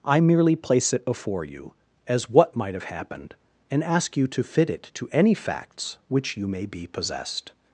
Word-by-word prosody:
I 140 +2 +4
merely 165 0 +6
place 130 -5 +2
it 125 - -1
before 100 -8 -4
you 70 -1 -15 0.3
as 125 0 -1
what 165 +7 +6
might 95 -5 -4
have 95 - -8
happened - - -11 0.3
and 140 +2 0
ask 170 -1 0
you 135 -1 +3
to 130 -1 -2
fit 160 +5 +2
it - - -7
to - - -8
any 220 0 +6
facts - - -7
which 135 -1 -1
you 100 -1 -5
may 95 +1 -5
be 85 -4 -11
possessed. 85 - -5
130 Hz, 195 wpm, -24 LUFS, 100-160 Hz, 0.3 s, merely